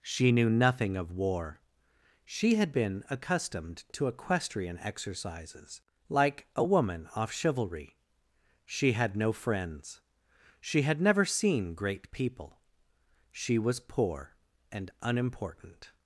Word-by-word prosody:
She 125 -1 +3
knew 120 -1 +5
nothing 115 -4 +4
of 90 -2 -6
war; 90 -5 -3 0.6
she 225 +2 +3
had 210 -7 +2
been 105 -7 -1
accustomed 135 - -3
to 140 - -1
equestrian 110 - -2
exercises, 95 -6 -9 0.3
like 140 0 +2
a - - +3
woman 95 - +2
off 110 0 -2
chivalry; 110 - -2 0.7
she 135 -3 +2
had 115 -3 0
no 110 +1 +2
friends; 90 - -5 0.6
she 150 - +2
had 155 +2 +1
never 200 +1 +6
seen 155 - +1
great 95 0 -5
people; 125 -2 -6 0.7
she 120 -2 0
was 120 +2 0
poor 120 - -3 0.4
and 95 -3 -8
unimportant. 120 -6 -4
115 Hz, 120 wpm, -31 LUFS, 95-140 Hz, 0.7 s, never